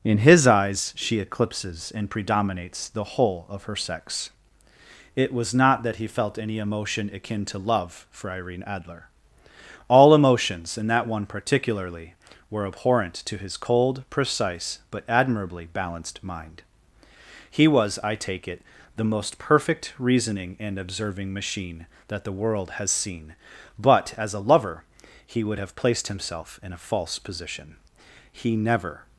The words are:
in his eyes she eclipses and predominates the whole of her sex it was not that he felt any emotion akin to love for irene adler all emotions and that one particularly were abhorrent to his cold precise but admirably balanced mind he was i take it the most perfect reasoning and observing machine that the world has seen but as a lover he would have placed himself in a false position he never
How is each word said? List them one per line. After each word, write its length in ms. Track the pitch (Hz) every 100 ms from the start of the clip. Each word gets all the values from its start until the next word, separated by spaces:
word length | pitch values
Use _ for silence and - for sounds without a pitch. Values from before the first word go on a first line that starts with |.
in 160 | 117 104
his 280 | 127 175 131
eyes 460 | 104 98 98 -
she 240 | - - 110
eclipses 720 | 95 - 113 - 98 82 -
and 160 | 107 101
predominates 800 | 110 98 104 101 92 90 - -
the 140 | 110
whole 420 | 104 - 113 90 85
of 140 | 98
her 120 | -
sex 560 | 104 - 82 - - - _ _ _ _ _ - - -
it 180 | - 131
was 200 | 123 104
not 300 | 127 131 123
that 140 | 117 104
he 100 | 110
felt 320 | - 107 110
any 180 | 107 110
emotion 540 | 104 107 104 - 101
akin 320 | 98 - 110
to 140 | 98 101
love 460 | 98 110 87 - -
for 220 | - 101
irene 320 | 92 90 90
adler 380 | 101 98 85 85 - _ _ _ _ - - - _
all 280 | 127 143
emotions 600 | 151 139 117 - 90 82 -
and 120 | 107
that 180 | 117 117
one 180 | 110
particularly 880 | 101 104 - 139 123 104 90 85 80 _ - - _
were 160 | 107
abhorrent 480 | 98 - 127 123 90 -
to 120 | - 98
his 200 | 98 -
cold 460 | - 120 127 131 -
precise 680 | - 135 - 101 87 - - _
but 140 | - -
admirably 600 | 117 131 110 92 87 82
balanced 500 | 101 92 85 82 -
mind 400 | 95 85 80 80 _ _ _ _ _ - - - -
he 180 | - 156
was 320 | 139 104 -
i 120 | 107
take 320 | 107 - 92 -
it 140 | 87 _ - -
the 80 | -
most 340 | 110 110 - -
perfect 540 | - 151 - 156 - -
reasoning 560 | 123 127 113 98 90 92
and 200 | 107 98
observing 540 | 90 92 107 95 98
machine 520 | 95 - - 90 82 82 _ -
that 160 | 104
the 80 | 101
world 400 | 95 110 107 92 -
has 120 | 98
seen 460 | - 104 85 78 - - - - -
but 360 | 127 113 - -
as 160 | 107
a 60 | 104
lover 440 | 104 160 104 80 _ _ - - _
he 160 | 117
would 160 | 107 101
have 180 | 98 -
placed 320 | 127 117 -
himself 500 | 101 - 82 82 -
in 80 | 92
a 60 | 87
false 400 | - 104 82 -
position 560 | - 85 85 - 76 - _ _ - - _
he 240 | - 120 113
never 460 | 107 117 92 - -